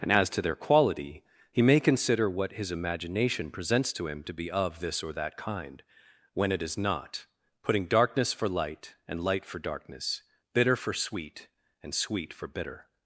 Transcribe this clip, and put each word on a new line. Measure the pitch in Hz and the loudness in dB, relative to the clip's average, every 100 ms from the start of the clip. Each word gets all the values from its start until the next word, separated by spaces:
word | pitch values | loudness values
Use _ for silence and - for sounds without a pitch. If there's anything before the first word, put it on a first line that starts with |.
And | 82 | 6
as | 101 95 | 6 6
to | - | 0
their | 87 | -2
quality, | - - 147 123 76 71 76 _ _ _ | -4 4 6 6 0 -8 -12 _ _ _
he | - | 4
may | 120 147 | 6 8
consider | 156 131 - 113 107 | 6 2 2 2 2
what | 90 95 | 0 -4
his | - 95 | -4 -4
imagination | 85 87 85 85 98 123 - 78 | -4 -4 -4 -4 0 0 0 -6
presents | - 82 117 135 | -6 0 0 0
to | - 82 | -4 -6
him | 73 | -6
to | 76 | -10
be | 82 85 | -8 -4
of | 95 92 80 | 0 -2 -2
this | 85 - | -6 -4
or | 80 | -6
that | 78 76 - | -6 -6 -6
kind, | - 101 71 67 _ _ - _ _ | -8 -6 -8 -16 _ _ -20 _ _
when | - 98 | -2 0
'it | 92 | 0
is | 82 - | -2 -2
not; | 101 80 67 - - _ _ _ | -2 -2 -6 -14 -16 _ _ _
putting | - 107 | 0 0
'darkness | 87 110 120 - 120 | 4 4 4 2 -2
for | - 104 | -2 -2
light, | 90 76 78 - _ - | 0 -4 -6 -16 _ -8
and | 82 | -2
light | 90 95 | 0 0
for | - 90 | -4 -8
darkness, | 80 73 - 69 - - _ _ _ | -6 -8 -10 -10 -8 -8 _ _ _
bitter | 120 120 | 2 4
for | 127 - | 2 -2
sweet, | - - 101 76 - - _ _ _ | -4 -4 -6 -8 -16 -20 _ _ _
and | 73 | -8
sweet | - - 107 76 | -6 -2 -4 -4
for | - 78 | -10 -8
bitter. | 92 73 - _ _ | -6 -8 -10 _ _